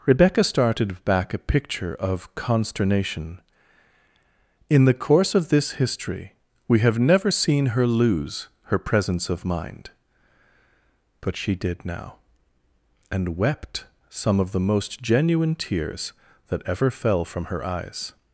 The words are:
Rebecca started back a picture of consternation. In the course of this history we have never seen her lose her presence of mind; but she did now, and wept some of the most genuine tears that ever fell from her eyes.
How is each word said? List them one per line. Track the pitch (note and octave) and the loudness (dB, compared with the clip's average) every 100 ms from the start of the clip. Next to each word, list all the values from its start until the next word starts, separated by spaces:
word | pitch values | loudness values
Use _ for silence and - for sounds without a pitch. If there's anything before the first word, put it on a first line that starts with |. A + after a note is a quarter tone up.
| - | 4
Rebecca | C3 F#3 G3+ | 4 6 4
started | G3+ - A#2+ A2+ G#2+ F2+ | 0 2 2 2 -2 -2
back | - F#2+ - | 0 0 0
a | G#2 | -6
picture | - C#3 - - F2 | 0 -2 -2 -8 -6
of | - F#2+ F#2 - | -4 -4 -4 -6
consternation. | - - A2+ G#2+ - G2 G2+ F#2+ - D#2 F2+ _ _ _ _ _ _ _ _ _ _ _ _ _ | -10 0 0 0 -2 0 2 0 -6 -10 -14 _ _ _ _ _ _ _ _ _ _ _ _ _
In | D3 | 6
the | C3 | 6
course | B2+ - D#3 G3 | 4 4 4 4
of | G3+ D#3 | 0 2
this | D3+ C#3+ | 0 0
history | - B2+ - - F2+ F#2+ _ _ _ - | -2 -2 -2 -8 -10 -12 _ _ _ 0
we | A#2 | 4
have | A#2 A2 | 4 2
never | B2+ F#3+ G#3 | 4 4 2
seen | - - C#3+ C3+ | 0 0 0 0
her | A#2 A#2+ | 0 0
lose | A#2 A#2+ E2+ C#2+ - - _ - | 2 2 2 -4 -12 -16 _ -4
her | G2 | -4
presence | - G#2+ F#2+ F2+ - | 0 -2 0 -4 -4
of | F2 | -4
mind; | F#2 E2+ E2+ - - _ _ _ _ _ _ _ _ _ _ _ _ _ | -4 -6 -8 -14 -20 _ _ _ _ _ _ _ _ _ _ _ _ _
but | - - | -8 -6
she | - | -4
did | F#2 F2+ F2 | -2 -4 -6
now, | F2 E2+ - - _ _ _ _ _ _ _ _ _ | -10 -10 -14 -20 _ _ _ _ _ _ _ _ _
and | F#2+ F2 E2 | -4 -4 -2
wept | A2+ D3+ - - - _ _ | -2 -2 -10 -14 -16 _ _
some | - A2+ G2 | -4 0 2
of | F#2 | 2
the | G2 | 0
most | F#2+ G#2 - - | 0 0 -2 -10
genuine | A2+ A#2 E3 E3 D#3+ | 0 2 2 0 0
tears | D#3+ - F2+ D2+ - - _ _ _ _ | -4 -4 -4 -4 -8 -14 _ _ _ _
that | F2 - | -6 -4
ever | F2+ C3 | -2 -2
fell | - A2+ F#2 E2 | 0 0 0 -2
from | F2 E2 | -8 -6
her | F2+ | -6
eyes. | F#2 F2+ F#2+ - - _ _ | -4 -6 -8 -12 -14 _ _